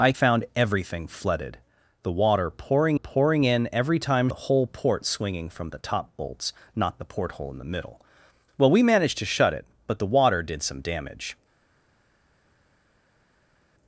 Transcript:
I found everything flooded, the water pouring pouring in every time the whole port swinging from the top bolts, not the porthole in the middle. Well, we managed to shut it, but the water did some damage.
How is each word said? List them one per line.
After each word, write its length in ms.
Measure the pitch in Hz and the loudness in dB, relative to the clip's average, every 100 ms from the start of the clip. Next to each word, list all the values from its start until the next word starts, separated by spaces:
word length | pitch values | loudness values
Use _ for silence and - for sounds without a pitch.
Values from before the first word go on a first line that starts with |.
I 120 | 131 | 2
found 320 | 131 131 117 - | 4 4 4 0
everything 540 | - 117 101 90 85 80 | 0 2 0 -2 -8 -8
flooded, 500 | - 98 80 67 - _ _ _ _ | -6 -2 -2 -4 -12 _ _ _ _
the 80 | - | -4
water 360 | 87 107 101 85 | 0 2 2 0
pouring 500 | - - 139 160 | -6 0 2 2
pouring 500 | 147 - 135 147 160 | 0 -2 0 2 4
in 260 | 131 120 117 | 2 2 0
every 260 | 117 135 165 | -2 0 0
time 300 | - 127 127 | 2 2 0
the 120 | - | -2
whole 260 | - 139 127 | 0 0 0
port 400 | - 131 101 - | -2 -2 0 -4
swinging 420 | - 101 90 82 | -4 -4 -4 -8
from 220 | - 82 | -10 -10
the 80 | 78 | -10
top 360 | - 101 - | -6 -6 -6
bolts, 380 | - 71 64 - - - | -10 -10 -8 -10 -12 -12
not 240 | 110 92 - | -4 -4 -4
the 60 | |
porthole 460 | - - 87 - 69 | -10 -6 -6 -6 -12
in 60 | 67 | -10
the 80 | |
middle. 400 | 71 87 - - _ _ _ _ _ - | -8 -8 -8 -18 _ _ _ _ _ 2
Well, 100 | 135 | 6
we 140 | 196 | 6
managed 340 | 233 220 151 - | 6 4 2 -2
to 80 | |
shut 300 | 101 - 113 | -6 2 2
it, 100 | 71 - _ - | 2 -12 _ -8
but 100 | 107 | -4
the 80 | |
water 380 | 98 131 131 90 | 2 4 4 2
did 180 | 80 76 | -4 -6
some 200 | - 69 | -8 -6
damage. 580 | 76 85 67 - - - _ _ _ _ _ _ _ _ _ _ _ _ _ _ _ _ _ _ _ _ _ _ _ _ | -6 -6 -8 -12 -14 -14 _ _ _ _ _ _ _ _ _ _ _ _ _ _ _ _ _ _ _ _ _ _ _ _